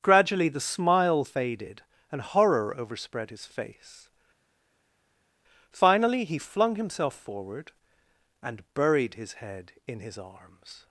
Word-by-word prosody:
Gradually 195 -3 +6
the 145 -1 -8
smile 175 0 +2
faded 125 -4 -6 0.3
and - - -7
horror 195 - +2
overspread 120 -3 -9
his - - -15
face. - - -13 1.6
Finally 230 +6 +4
he 165 -7 -5
flung 220 +9 0
himself 180 - -4
forward 100 -1 -12 0.7
and 115 -5 -10
buried 145 -4 +1
his 110 -3 -12
head 95 -5 -15 0.2
in 120 -5 -11
his 110 0 -14
arms. 95 -1 -19
145 Hz, 115 wpm, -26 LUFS, -, 1.6 s, Gradually